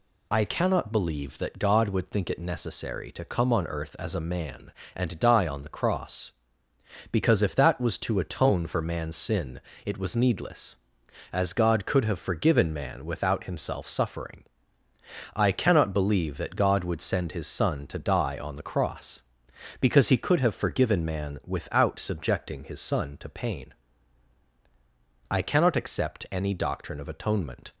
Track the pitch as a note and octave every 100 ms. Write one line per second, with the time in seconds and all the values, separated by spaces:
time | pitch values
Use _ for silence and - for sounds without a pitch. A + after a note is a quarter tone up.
0 | _ _ _ A2 G#2 - F#3 F#3+ G2+ A2
1 | E2+ D2+ C#2+ - F2+ F#2 G2+ G#2+ G#2+ F#2+
2 | F#2 G#2 F#2 E2+ F2 F2 D#2+ - C2+ A1+
3 | G#1+ - E2+ - B2+ A2+ E2 D2 D#2 -
4 | F2 F2 D#2+ F2+ D2+ - - - - -
5 | F2+ E2+ A#2+ A#2 E2+ C#2+ C#2+ - A#2 F2
6 | - - - _ _ _ _ _ _ -
7 | - A2+ - G#2 G2+ - D3 - A#2+ -
8 | - G#2 - - C3 F#2 E2 E2+ D#2 E2+
9 | D#2+ - - G#2 C#2 B1+ - - - F#2+
10 | F#2+ A#2 B2+ F#2 - - - - _ _
11 | _ - - F2+ F2+ - A2+ A2 - C#3
12 | A2 F#2+ - E2+ D#3+ C3+ E2+ D2+ C2 -
13 | D2+ D#2+ F#2+ G2 - F2 - C#2+ - -
14 | G2 - - - _ _ _ _ _ _
15 | - - - - G#2 - - E3 C3 G2
16 | G2 G2+ D#2+ D#2 F2 - G2 G2 F2 E2
17 | - F#2 F2 F2 D2+ - G2+ D2 C#2+ F2
18 | D2+ F#2 C#2+ C#2 D2 C#2+ - C#3+ B2 D#2+
19 | - - _ _ _ - - - C3 C#3+
20 | - C3+ - E3+ B2+ - F#2+ - B2 F#2+
21 | D#2+ D#2 D2 C#2+ - F#2 - B2 A#2+ -
22 | - E2+ - G2+ - C#2 C#2 D2 - C3+
23 | D2 C#2+ D#2+ - B2 D#2+ C2 _ _ _
24 | _ _ _ _ _ _ _ _ _ _
25 | _ _ _ G2 - D3 E3+ B2+ - -
26 | D#2 - - F#2+ G2 F#2 D2+ C#2 - D2
27 | D#2 D#2+ G#2+ G#2+ D2 B1 - _